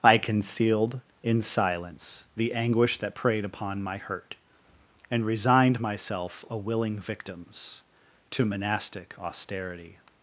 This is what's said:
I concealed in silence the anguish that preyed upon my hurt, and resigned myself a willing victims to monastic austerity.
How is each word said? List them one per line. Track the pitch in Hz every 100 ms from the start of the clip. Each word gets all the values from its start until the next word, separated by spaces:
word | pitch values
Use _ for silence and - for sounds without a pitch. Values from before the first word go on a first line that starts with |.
I | 117 110
concealed | - 107 101 - 113 107 113 127 _ _
in | 113 117
silence | 104 - 95 87 87 - - - -
the | - 113
anguish | 113 117 113 120 -
that | 104
preyed | - 123 107
upon | 101 - 101 98
my | 98
hurt, | 98 - 90 _ - _ _ _ _ _ _ -
and | 117
resigned | 110 110 117 127 127 120
myself | 113 104 - 95 90 - -
a | 113
willing | 101 113 113 104
victims | 95 104 - 87 85 - - - _ _ _ _ _
to | -
monastic | 113 101 101 104 - 98 90 -
austerity. | 87 - - 95 92 87 85 92 - _